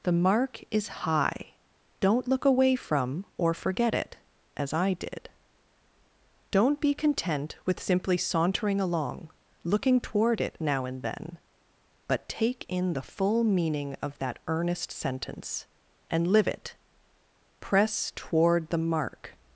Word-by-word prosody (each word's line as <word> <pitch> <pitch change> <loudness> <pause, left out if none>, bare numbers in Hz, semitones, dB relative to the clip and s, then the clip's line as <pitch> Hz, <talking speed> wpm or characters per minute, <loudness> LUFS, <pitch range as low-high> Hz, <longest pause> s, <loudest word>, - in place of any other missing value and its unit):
The 180 - +1
mark 200 +9 +2
is 215 -1 -2
high; 160 -1 0 0.4
don't 220 +6 +3
look 265 0 +1
away 260 -1 +5
from 150 - -2
or 165 -1 +2
forget 205 +7 0
it, - - -3 0.4
as 140 0 -3
I 185 +4 +2
did; - - -9 1.2
don't 255 +9 +3
be 285 -1 +3
content 175 - -1
with 185 - +1
simply 185 0 +1
sauntering 190 +4 +1
along, 165 -3 -3 0.3
looking 250 +8 +3
toward 225 0 +1
it - - -3
now 140 -5 0
and 130 0 -7
then, 170 +1 -6 0.7
but - - -1
take 240 +2 -2
in 180 -1 -1
the 135 - -4
full 210 - 0
meaning 160 -9 0
of 145 - -5
that 130 -3 -4
earnest 170 +2 -1
sentence, 130 -3 -5 0.4
and 165 +1 +1
live 215 +3 +5
it - - -5 0.8
'Press 205 +2 +2
toward 165 0 +2
the 170 - +1
mark!' 165 -3 -3
180 Hz, 135 wpm, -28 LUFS, 160-215 Hz, 1.2 s, away